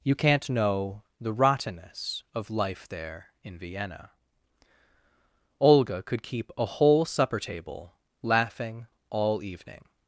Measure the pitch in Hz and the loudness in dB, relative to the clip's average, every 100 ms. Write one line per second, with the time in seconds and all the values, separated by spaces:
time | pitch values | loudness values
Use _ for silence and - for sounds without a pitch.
0 | 135 139 151 143 - 123 104 98 98 101 | 0 2 4 2 0 0 2 0 -4 -8
1 | _ _ 113 110 135 135 - 85 87 - | _ _ -8 2 2 2 -6 -10 -16 -12
2 | - - _ 117 104 110 98 92 - 90 | -10 -10 _ -10 -4 -2 -2 -4 -12 -10
3 | 80 82 - _ - 87 87 95 101 82 | -10 -12 -18 _ -18 -14 -10 -8 -8 -10
4 | - _ _ _ _ _ _ _ _ _ | -18 _ _ _ _ _ _ _ _ _
5 | _ _ _ _ _ _ 139 147 113 92 | _ _ _ _ _ _ 8 8 6 -4
6 | - 120 - 123 - - 113 - 147 151 | -4 -6 -4 -8 -8 -4 -4 4 6 6
7 | 165 - 131 110 - 85 80 - 87 _ | 2 -2 -2 -2 -8 -10 -10 -12 -14 _
8 | _ _ 113 113 113 - 113 113 117 _ | _ _ 2 2 2 -6 -10 -10 -18 _
9 | _ 107 107 107 95 87 - - _ _ | _ -2 0 0 -4 -12 -16 -20 _ _